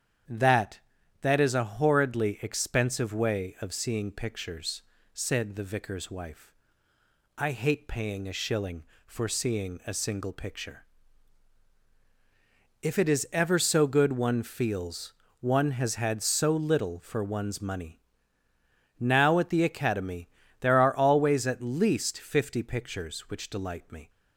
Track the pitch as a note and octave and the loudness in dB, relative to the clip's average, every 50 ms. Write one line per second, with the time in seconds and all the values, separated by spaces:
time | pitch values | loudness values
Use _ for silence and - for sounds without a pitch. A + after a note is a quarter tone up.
0 | _ _ _ _ _ - A#2 A2 B2 C3 C3 A#2 G2+ - - - _ _ _ _ | _ _ _ _ _ -12 -2 4 6 6 6 6 4 0 -8 -20 _ _ _ _
1 | _ _ _ _ - C#3 C#3 C#3+ D3 C3 A#2+ B2+ A#2 G2+ G#2+ A2+ D3+ D3+ D3 C#3+ | _ _ _ _ 0 2 4 4 4 4 2 0 -2 -2 -2 2 4 4 6 6
2 | C#3+ C3 A2+ A#2 A2 G#2 G2+ - - G#2+ - - - - - B2+ B2 B2 B2+ - | 4 2 0 0 0 0 0 -4 -8 -8 -4 -6 -6 0 2 2 2 2 0 -2
3 | B2 G#2 G#2+ A2 A#2 A2+ G#2+ G2 F#2 F#2 - - A2 F#2 - - - B2+ A2+ G#2+ | -2 -2 0 0 2 2 2 0 -2 -6 -8 -10 -10 -8 -6 -6 -4 -2 -2 -2
4 | G2+ G2+ F2+ - - A2 - - - - E2+ D#2+ E2+ - - - _ _ _ _ | -2 -4 -6 -6 -8 -8 -8 -8 -10 -10 -10 -8 -8 -8 -8 -8 _ _ _ _
5 | _ _ _ - - - C#3 B2 A2+ G#2 G2 G#2 G2+ F#2 G#2+ G2 - - G2 F2+ | _ _ _ -8 -4 -2 0 0 -2 -2 -6 -8 -6 -6 -6 -8 -6 -6 -8 -8
6 | - - G2 F#2 E2+ E2 D#2 - - _ _ _ _ _ _ _ _ _ _ _ | -8 -10 -10 -10 -10 -10 -12 -16 -20 _ _ _ _ _ _ _ _ _ _ _
7 | _ _ _ _ _ _ _ - C#3+ D3+ C3+ G#2 A2 D3 D3 - - - - A#2+ | _ _ _ _ _ _ _ -6 -4 -4 -4 0 0 0 0 0 -4 -8 -6 -4
8 | A2 G#2+ G2+ G2 G2 F#2+ F#2+ - - - A#2 G#2+ G2+ F#2 E2+ E2 D#2+ _ _ _ | -4 -4 -4 -6 -6 -8 -6 -6 -4 -2 -2 -2 -2 -4 -6 -10 -14 _ _ _
9 | _ _ - - A#2 G#2+ - - - B2+ A2+ G#2+ G2 F#2 F2+ - - - G2+ - | _ _ -6 -6 -4 -4 -2 -2 -2 -2 -2 -2 -4 -6 -8 -10 -10 -8 -6 -4
10 | - - G#2 G2 F#2+ G2 - - - G2 - - - - - - - _ _ _ | -4 -4 -4 -4 -6 -8 -8 -8 -12 -10 -10 -10 -14 -14 -14 -18 -20 _ _ _
11 | _ _ _ _ _ _ _ _ _ _ _ _ _ _ _ _ _ _ _ _ | _ _ _ _ _ _ _ _ _ _ _ _ _ _ _ _ _ _ _ _
12 | _ _ _ _ _ _ _ _ _ _ _ _ _ _ _ _ - D#3 D3+ G#3 | _ _ _ _ _ _ _ _ _ _ _ _ _ _ _ _ -4 -2 2 2
13 | F#3 D#3 D3 C3+ - - - E3+ E3+ E3 F3+ E3 - - - D#3+ D3+ C#3 B2+ D3 | 4 4 2 2 0 -2 0 0 2 2 2 2 2 2 4 4 4 6 6 4
14 | C#3+ C#3+ C3+ B2 A#2+ A#2+ A#2+ A#2+ A2 - - - B2+ A2 G#2 F#2 F2 F2 E2 - | 4 4 2 2 2 2 2 0 -2 -4 -4 -2 -2 0 0 -2 -4 -8 -10 -12
15 | - - _ _ _ _ _ _ - B2 B2+ C3+ C#3+ D3 C3+ A#2+ C3+ A2 - A#2 | -14 -16 _ _ _ _ _ _ -2 2 2 2 2 2 0 0 -2 -2 -2 -2
16 | A#2 A2+ A2 G#2+ - - - - D#3 D3+ D#3+ D#3 D#3 D3+ D#3+ C#3+ G#2+ F2 E2+ E2+ | -2 -2 -2 -2 -2 -2 0 2 2 2 2 2 2 2 2 2 2 -4 -6 -10
17 | - - - A2+ G2+ G2 G#2 G#2 G2+ G2+ G2 - G#2 G2 G2 F#2 F2 D#2 D#2+ _ | -12 -6 -4 -4 -4 -2 -2 -4 -4 -4 -6 -6 -6 -6 -6 -6 -8 -12 -16 _
18 | _ _ _ _ _ _ _ _ _ _ _ _ _ _ _ _ _ _ _ _ | _ _ _ _ _ _ _ _ _ _ _ _ _ _ _ _ _ _ _ _
19 | A#2+ B2 B2+ C3+ C#3+ D3+ E3 F3 E3+ - - E3 E3 D#3+ - - D3 B2 G#2 G2+ | 0 2 4 6 6 6 4 4 2 2 2 2 2 2 0 0 0 0 0 0
20 | F#2+ F#2 F2+ F2 E2+ _ _ _ _ _ _ _ - B2+ C3 C3 B2+ C3+ - - | -4 -6 -8 -8 -12 _ _ _ _ _ _ _ 2 4 6 6 6 4 4 4
21 | C#3 C#3 D3 D3 D3 D3 D3 C3+ A2+ B2+ B2 G#2+ B2 A#2+ B2+ D#3 G#3+ A3 D3+ G#2 | 4 6 6 6 4 4 2 2 0 -2 -4 -4 -6 -6 0 2 2 2 2 0
22 | - - - - - - - C#3+ B2 - - A#2+ A2+ - - A#2+ - - - - | -2 -6 -8 -8 -14 -2 -2 -2 -2 0 -4 -6 -4 -2 -6 -6 -6 -6 -8 -8
23 | E2+ D#2+ - - - - G#2 - - - - G2+ F#2+ F#2 F2 E2 _ _ F2 D#2 | -8 -8 -10 -14 -12 -12 -10 -10 -10 -8 -8 -6 -6 -6 -8 -10 _ _ -18 -18
24 | D2+ _ _ _ _ _ _ | -18 _ _ _ _ _ _